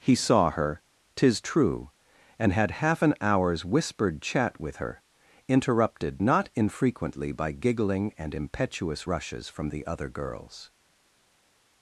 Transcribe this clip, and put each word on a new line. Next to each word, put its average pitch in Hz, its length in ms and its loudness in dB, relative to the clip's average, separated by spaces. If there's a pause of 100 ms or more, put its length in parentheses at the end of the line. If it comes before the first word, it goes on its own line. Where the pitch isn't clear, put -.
He 127 140 6
saw 101 340 4
her, 76 320 -2 (340)
'tis 123 260 4
true, 71 520 0 (480)
and 110 140 2
had 98 280 0
half 156 220 0
an 160 180 4
hour's 92 460 2
whispered 95 560 -2
chat - 380 -2
with 76 180 -8
her, 58 240 -8 (480)
interrupted 113 720 2
not 151 340 2
infrequently 95 760 -2
by 78 220 -4
giggling 101 640 0
and 76 200 -8
impetuous 78 760 -6
rushes 76 420 -6
from 80 200 -6
the 73 180 -8
other 78 220 -6
girls. 65 640 -12 (1080)